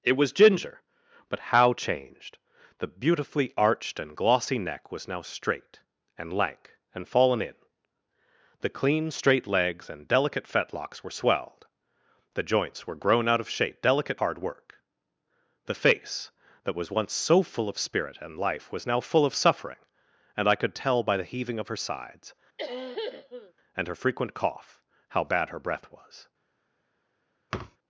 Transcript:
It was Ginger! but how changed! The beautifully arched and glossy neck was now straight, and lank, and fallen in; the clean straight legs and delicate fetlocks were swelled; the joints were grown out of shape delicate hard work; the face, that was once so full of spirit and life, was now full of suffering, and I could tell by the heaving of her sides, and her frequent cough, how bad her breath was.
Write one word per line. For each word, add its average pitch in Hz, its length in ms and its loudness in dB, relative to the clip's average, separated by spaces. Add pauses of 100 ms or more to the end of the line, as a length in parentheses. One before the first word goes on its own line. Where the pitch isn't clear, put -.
It 131 140 4
was 139 140 4
Ginger! - 500 6 (480)
but 101 100 -4
how 123 340 6
changed! 69 680 -8 (400)
The - 80 -6
beautifully 139 680 -2
arched - 440 2
and 78 180 -10
glossy 120 400 2
neck 82 340 -6
was 85 160 -10
now 90 140 -6
straight, - 600 -8 (360)
and 85 160 -8
lank, 92 440 -4 (140)
and 90 160 -10
fallen 127 320 4
in; 82 140 -6 (1080)
the - 80 -2
clean 156 420 0
straight 135 340 2
legs 90 460 -2
and 73 160 -14
delicate - 400 0
fetlocks - 560 -4
were 92 100 -10
swelled; - 540 0 (680)
the - 80 -4
joints 95 460 -2
were 85 80 -8
grown 110 320 2
out 117 120 2
of 113 100 -8
shape - 360 -4
delicate 139 400 0
hard 85 180 -2
work; - 420 -10 (840)
the 104 100 -6
face, - 560 0 (320)
that 85 140 -4
was 87 140 -6
once 104 200 -2
so 180 320 4
full 113 240 -4
of 98 100 -6
spirit 76 440 -4
and 80 180 -12
life, 90 320 -4
was 92 160 -6
now 120 140 0
full 151 240 2
of 131 100 -2
suffering, - 480 0 (540)
and 101 100 2
I 104 80 6
could 110 200 -2
tell 123 280 0
by 101 140 2
the 90 120 -6
heaving 123 300 -6
of 107 80 -6
her 110 100 -8
sides, - 560 -10 (1400)
and 85 100 -6
her 87 80 -8
frequent 127 400 -6
cough, - 480 -8 (280)
how 85 120 -2
bad 85 280 -2
her 80 100 -10
breath 80 320 -6
was. - 360 -20 (1600)